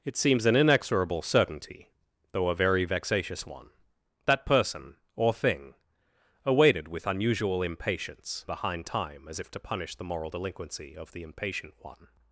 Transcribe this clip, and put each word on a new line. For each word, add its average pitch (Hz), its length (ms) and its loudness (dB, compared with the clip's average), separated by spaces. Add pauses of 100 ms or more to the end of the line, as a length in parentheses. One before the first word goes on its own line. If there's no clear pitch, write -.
It 135 140 -6
seems 127 300 4
an 113 80 6
inexorable 113 640 4
certainty - 680 0 (460)
though 92 140 2
a 87 80 0
very 92 300 2
vexatious 90 600 -4
one 67 240 -14 (560)
that 139 200 2
person, 80 500 0 (200)
or 113 180 2
thing, 71 400 -2 (720)
awaited 131 420 4
with 82 200 -6
unusual 101 540 0
impatience, - 840 -6
behind 87 420 -6
time 73 420 -6
as 82 100 -10
if - 120 -10
to - 80 -12
punish - 380 -8
the 92 80 -10
moral 80 260 -6
delinquency 85 640 -10
of 82 160 -14
the 87 120 -12
impatient 80 560 -8
one. - 280 -18 (240)